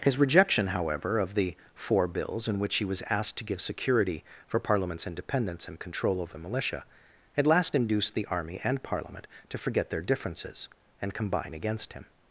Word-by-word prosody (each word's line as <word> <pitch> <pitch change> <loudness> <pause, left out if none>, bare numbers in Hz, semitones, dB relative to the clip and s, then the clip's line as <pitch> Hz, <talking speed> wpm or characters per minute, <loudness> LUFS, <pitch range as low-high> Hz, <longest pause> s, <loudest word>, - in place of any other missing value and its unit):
His 135 -2 +4
rejection, 145 - +7
however, 85 +3 -1
of 100 0 -2
the" 95 -4 +1 0.2
Four 90 - +2
Bills", 110 +6 -3
in 105 -2 0
which 100 +1 +1
he 105 - +1
was 95 -1 -2
asked 105 0 +1
to - - -1
give 100 -4 -3
security 100 - +1 0.2
for - - +1
Parliament's 90 -5 0
independence 90 - -3
and - - -12
control 90 -1 -1
over 85 0 -8
the 80 - -13
Militia, 105 +12 -2 0.5
at 145 +1 +4
last 165 +2 +6
induced 110 -3 +3
the 105 - -2
army 90 0 -4
and 130 +1 0
Parliament - - -6 0.2
to - - -5
forget - - -1
their - - -3
differences - - -3 0.3
and 100 0 -4
combine 105 -6 -3
against 110 +7 -2
him. - - -14
100 Hz, 185 wpm, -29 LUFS, 90-115 Hz, 0.5 s, rejection